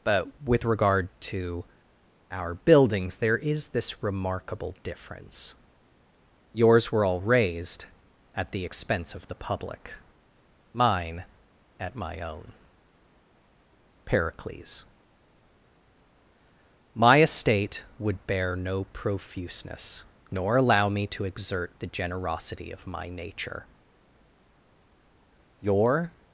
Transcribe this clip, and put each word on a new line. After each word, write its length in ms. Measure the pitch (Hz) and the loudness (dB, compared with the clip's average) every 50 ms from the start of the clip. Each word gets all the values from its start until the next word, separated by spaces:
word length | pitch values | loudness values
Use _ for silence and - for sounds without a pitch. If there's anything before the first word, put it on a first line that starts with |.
| _ | _
But 240 | 110 104 95 85 92 - - 147 | 2 0 0 0 -2 -10 -8 0
with 220 | 123 120 120 - | 2 2 2 4
regard 440 | 117 113 104 107 101 95 95 92 92 - _ | 0 2 4 4 4 4 4 0 -2 -6 _
to 440 | - - - 95 90 87 85 87 - - - _ _ _ _ _ _ _ _ _ _ _ | -8 -6 -4 -6 -6 -4 -6 -8 -10 -12 -18 _ _ _ _ _ _ _ _ _ _ _
our 240 | 90 92 87 85 85 | -8 -6 -6 -6 -6
buildings, 640 | 87 - 165 165 143 135 110 110 98 90 90 - | 0 6 8 8 8 8 6 4 -2 -2 -4 -4
there 200 | - 117 110 113 | 0 0 0 0
is 320 | - - 151 151 151 147 - | 0 -2 -4 0 0 -2 0
this 320 | - 120 - - - - - | 0 -4 -2 -2 -6 -4 -4
remarkable 720 | 104 98 98 95 92 92 90 - - - - 87 85 95 _ _ | -4 -2 -2 -2 -2 -4 -4 -6 -10 -10 -8 -8 -10 -10 _ _
difference 720 | - 82 - - - 87 90 - - - - - - - - - _ _ _ _ _ _ _ _ _ _ _ _ _ _ _ _ _ - | -12 -10 -10 -14 -16 -16 -16 -10 -6 -4 -4 -4 -4 -6 -14 -20 _ _ _ _ _ _ _ _ _ _ _ _ _ _ _ _ _ 0
yours 380 | 110 117 113 113 117 110 - | 4 6 8 8 6 4 2
were 140 | - 107 101 | 0 0 2
all 160 | 92 90 90 | 2 0 -2
raised 640 | 95 107 123 127 110 90 82 85 85 - - - - - - _ _ _ _ _ _ _ - | 2 2 4 4 4 2 -2 -4 -4 -6 -6 -6 -8 -14 -16 _ _ _ _ _ _ _ -8
at 160 | 98 92 - | -8 -8 -6
the 140 | - 98 90 | -6 -6 -6
expense 500 | 82 - - - - 110 90 85 - - | -4 -4 -6 -2 -2 -2 -2 -2 -6 -8
of 140 | - - | -8 -10
the 80 | - - | -12 -12
public, 560 | - - - 101 - - - - - _ - - - - - _ _ _ _ _ _ _ _ _ _ _ _ - | -12 -4 -6 -4 -4 -4 -10 -10 -12 _ -18 -18 -18 -20 -20 _ _ _ _ _ _ _ _ _ _ _ _ 0
mine 500 | 117 123 117 98 90 85 82 82 87 - - _ _ _ _ _ _ _ _ _ | 2 2 2 4 0 -2 -6 -8 -10 -12 -14 _ _ _ _ _ _ _ _ _
at 180 | - 95 90 - | -10 -10 -10 -8
my 220 | 120 90 80 85 | -8 -8 -8 -8
own. 360 | 85 85 80 78 80 - 80 - - - _ _ _ _ _ _ _ _ _ _ _ _ _ _ _ _ _ _ _ _ _ _ _ _ _ _ _ _ | -8 -8 -8 -10 -10 -14 -18 -20 -20 -20 _ _ _ _ _ _ _ _ _ _ _ _ _ _ _ _ _ _ _ _ _ _ _ _ _ _ _ _
Pericles. 800 | - - 101 85 80 - - - - 85 87 85 - - - - - _ _ _ _ _ _ _ _ _ _ _ _ _ _ _ _ _ _ _ _ _ _ _ _ _ _ _ _ _ _ _ _ _ _ _ _ _ _ _ _ | 0 2 2 2 0 -6 -8 -12 -12 -12 -8 -6 -6 -6 -6 -6 -12 _ _ _ _ _ _ _ _ _ _ _ _ _ _ _ _ _ _ _ _ _ _ _ _ _ _ _ _ _ _ _ _ _ _ _ _ _ _ _ _
My 300 | _ 113 117 120 131 147 | _ 6 8 8 8 8
estate 640 | 160 156 - - - 135 110 101 104 101 - - - - - - | 8 6 4 2 2 2 2 2 0 -2 -6 -12 -12 -18 -12 -4
would 260 | 107 107 98 92 - | -2 -2 -2 -2 -4
bear 300 | - 101 92 92 90 90 | -4 -2 0 0 -2 -2
no 300 | 92 92 92 95 98 98 | -4 -4 -2 -2 -4 -4
profuseness, 1160 | - - - - 107 101 95 - - - 95 87 87 - - - - - - - - - - - - _ _ _ - | -6 -10 -6 -2 -2 -2 -2 -6 -10 -10 -10 -10 -8 -8 -8 -8 -8 -6 -4 -4 -4 -4 -6 -10 -16 _ _ _ -8
nor 240 | 95 95 90 101 117 | -4 -2 0 2 2
allow 320 | 131 131 123 110 101 104 | 4 4 6 4 4 4
me 180 | 101 101 101 101 | 2 2 -2 -2
to 180 | 98 - - 101 | -4 -4 -6 -6
exert 500 | 95 - - 98 - 101 90 87 - - | -6 -6 -6 -6 -4 -4 -4 -4 -6 -8
the 80 | _ - | _ -10
generosity 840 | 90 - - 92 87 90 92 90 85 82 78 - - 90 87 82 85 | -8 -6 -4 -4 -4 -4 -4 -4 -4 -2 -2 -4 -6 -6 -8 -12 -12
of 160 | 87 - - | -14 -12 -12
my 200 | 95 87 82 85 | -10 -10 -8 -10
nature. 600 | 87 90 90 87 87 - - - - - - - - - _ _ _ _ _ _ _ _ _ _ _ _ _ _ _ _ _ _ _ _ _ _ _ _ _ _ _ _ _ _ _ _ _ _ _ _ _ | -10 -10 -10 -10 -12 -10 -10 -10 -10 -10 -12 -14 -16 -20 _ _ _ _ _ _ _ _ _ _ _ _ _ _ _ _ _ _ _ _ _ _ _ _ _ _ _ _ _ _ _ _ _ _ _ _ _
Your 540 | 95 101 98 98 107 120 135 160 170 170 - _ _ _ | 0 2 4 4 4 4 2 0 -2 -4 -10 _ _ _